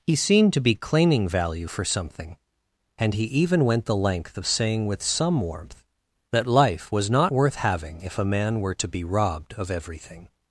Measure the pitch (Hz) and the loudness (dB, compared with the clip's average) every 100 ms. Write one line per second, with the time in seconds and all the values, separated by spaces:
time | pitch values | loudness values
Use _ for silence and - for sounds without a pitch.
0 | - 156 - 208 214 147 120 107 - 156 | 0 0 4 6 6 4 2 0 0 2
1 | 170 135 92 90 85 82 85 - 90 101 | 4 4 2 0 -2 -4 -6 -4 -2 -4
2 | 82 - 82 - _ _ _ _ _ - | -6 -12 -16 -16 _ _ _ _ _ -2
3 | 110 104 113 135 175 175 127 117 - 104 | 0 0 -2 0 2 4 4 2 0 0
4 | 98 90 80 - - - 110 110 107 98 | 2 0 -6 -8 -4 0 0 0 -2 -4
5 | - - 165 165 85 80 82 - _ _ | -4 -2 0 0 -2 -6 -14 -20 _ _
6 | _ _ _ 117 120 123 135 87 - 104 | _ _ _ -2 4 4 4 0 -4 -2
7 | 101 127 175 127 139 - 107 90 78 82 | 2 2 2 2 0 0 -2 -2 -6 -12
8 | 92 - 98 101 107 113 95 90 98 92 | -8 -2 0 0 0 0 -2 -4 -4 -4
9 | 85 101 101 80 80 - 92 90 82 82 | -2 0 0 -2 -10 -10 -6 -6 -6 -14
10 | - 82 85 _ _ | -14 -20 -20 _ _